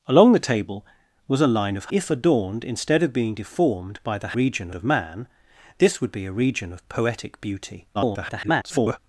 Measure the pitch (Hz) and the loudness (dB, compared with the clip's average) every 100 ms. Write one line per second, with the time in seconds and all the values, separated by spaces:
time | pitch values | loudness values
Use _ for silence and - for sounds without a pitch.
0 | - 135 233 226 - 110 95 98 - _ | 6 8 10 8 2 -2 -2 -8 -12 _
1 | _ _ - 135 147 110 101 101 - 196 | _ _ -4 2 4 4 0 -4 -2 -2
2 | - 139 170 131 95 113 120 113 - 156 | 0 0 4 2 0 -6 -8 -8 0 2
3 | 160 127 113 104 101 - 165 92 92 101 | 2 0 -2 -4 -8 0 2 0 -8 -10
4 | - 104 98 120 131 - 87 87 110 143 | -6 -6 -4 0 0 -2 -8 -6 -2 -2
5 | 82 87 123 _ _ _ - _ 190 - | -2 -12 -16 _ _ _ -20 _ 0 2
6 | 123 107 95 95 131 117 87 90 _ - | -6 -6 -6 -2 -2 -2 -10 -14 _ -2
7 | 117 113 - - 110 95 - 92 _ 107 | -2 -4 -12 -10 -8 -8 -10 -16 _ -2
8 | 123 98 87 - 104 156 - - 113 - | -2 -2 -8 -8 -2 -2 0 0 0 -2